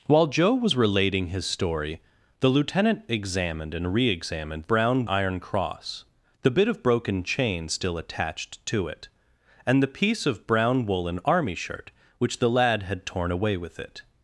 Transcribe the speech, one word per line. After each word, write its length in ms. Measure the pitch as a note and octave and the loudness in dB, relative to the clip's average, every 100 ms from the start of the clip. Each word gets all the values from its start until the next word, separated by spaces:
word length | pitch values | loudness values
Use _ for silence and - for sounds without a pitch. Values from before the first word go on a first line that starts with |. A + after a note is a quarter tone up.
| - | 4
While 200 | D3+ E3 | 4 4
Joe 280 | B2 F3+ | 4 2
was 200 | C4 A#3 | 4 2
relating 520 | B2+ G#2+ G2 G2 F#2+ F2 | 2 4 4 2 0 -2
his 180 | F#2 | -4
story 560 | - - F#2 D#2+ D2+ D#2+ _ _ _ _ | -4 -2 -2 -2 -4 -8 _ _ _ _
the 100 | C3 | 2
lieutenant 540 | C3+ C#3+ F3 A3 G#3+ - | 4 2 2 2 0 -2
examined 680 | A#2 G2 F#2 F2 D#2+ D#2 | -4 -2 -2 -2 -2 -6
and 180 | E2 F2 | -4 0
re 160 | G#2 B2+ | 2 2
examined 560 | F2 - E2 D2+ D#2+ - | 0 -4 -6 -6 -8 0
brown 400 | A2 A#2 C3 A2+ | 2 4 2 0
iron 300 | G2 G2 F#2 | 0 0 -2
cross, 640 | - G2+ E2 - - - - _ _ _ | -2 -2 -2 -6 -12 -14 -18 _ _ _
the 100 | C3+ | 2
bit 160 | B2+ G#3+ | 4 0
of 160 | G#3 | 2
broken 400 | B2 A#2+ A2+ F#2+ | 2 2 0 -4
chain 440 | F2 - B2 F2 D#2+ | -2 -2 0 -2 -6
still 300 | - F#2+ E2 | -4 -4 -4
attached 640 | - - E2 - - - - | -8 -6 -6 -6 -14 -12 -6
to 200 | A2+ E2 | -4 -4
it, 200 | - - _ _ _ _ _ - | -8 -16 _ _ _ _ _ 2
and 160 | C3+ | 2
the 60 | C3+ | 2
piece 400 | - G3+ A#3 D3 | 0 0 0 -2
of 180 | G#2+ - | -4 0
brown 400 | A2 A#2 C3 G#2+ | 2 2 0 0
woolen 340 | F#2 F2 F2 - | 0 -2 -2 0
army 300 | F3 B2+ E2 | 0 0 -6
shirt 340 | - - - _ _ _ | -10 -12 -14 _ _ _
which 180 | B2 - | -4 0
the 120 | A#2+ | 0
lad 340 | B2 B2 A2 | 2 2 0
had 240 | F#2 F#2 - | -4 -6 -6
torn 240 | F#2+ F2 | -4 -2
away 260 | F2 G#2+ F#2 | 0 0 -2
with 220 | E2+ - | -6 -12
it. 240 | - - _ _ | -14 -14 _ _